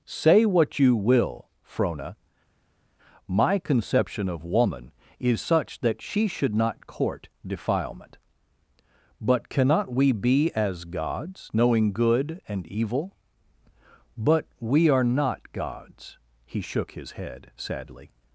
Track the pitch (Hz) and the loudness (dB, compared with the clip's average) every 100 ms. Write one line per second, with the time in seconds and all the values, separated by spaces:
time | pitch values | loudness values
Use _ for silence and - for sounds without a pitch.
0 | - - 156 202 226 180 151 - 131 117 | -14 0 4 6 6 2 2 4 4 4
1 | 101 127 82 60 - _ _ - 95 78 | 4 2 2 -6 -18 _ _ -2 -2 -2
2 | 71 101 _ _ _ _ _ _ _ _ | -8 -12 _ _ _ _ _ _ _ _
3 | _ - - 95 135 196 - 127 - 127 | _ -20 -4 0 2 0 0 0 2 0
4 | 104 - 95 85 82 101 117 64 62 _ | 0 -4 -4 -4 -2 2 2 -2 -14 _
5 | _ _ 123 120 - 165 - - 190 - | _ _ -2 -2 0 0 0 -2 -2 -2
6 | - 208 220 - 131 107 113 - - - | -4 -2 -2 -2 -2 0 0 -4 -18 -4
7 | 120 73 - _ 95 92 - 98 69 - | -4 -4 -16 _ -10 -6 -2 -2 -2 -10
8 | - - _ _ _ _ _ _ _ _ | -18 -20 _ _ _ _ _ _ _ _
9 | _ _ 104 151 - - 131 175 185 123 | _ _ 0 0 0 0 2 2 0 2
10 | 139 110 120 135 160 110 104 87 82 85 | 2 2 2 2 2 0 -2 -4 -6 -4
11 | 78 78 165 190 - 110 123 113 107 98 | -4 -4 -6 -12 -4 0 2 4 2 2
12 | 117 120 147 165 - 101 85 104 110 123 | 2 2 0 -8 -6 -8 -6 -4 -2 -4
13 | 190 _ _ _ _ _ _ _ _ - | -6 _ _ _ _ _ _ _ _ -20
14 | _ - 113 160 - _ 113 147 165 131 | _ -2 2 2 0 _ 0 2 4 4
15 | 123 131 139 95 - 95 76 58 - - | 2 2 0 -4 -10 -6 -6 -8 -16 -20
16 | - - _ _ _ 107 - 117 92 - | -20 -20 _ _ _ -8 -4 -4 -4 -10
17 | 69 - 85 64 - - - 73 67 65 | -12 -10 -10 -10 -16 -14 -8 -8 -8 -16
18 | 73 _ _ | -20 _ _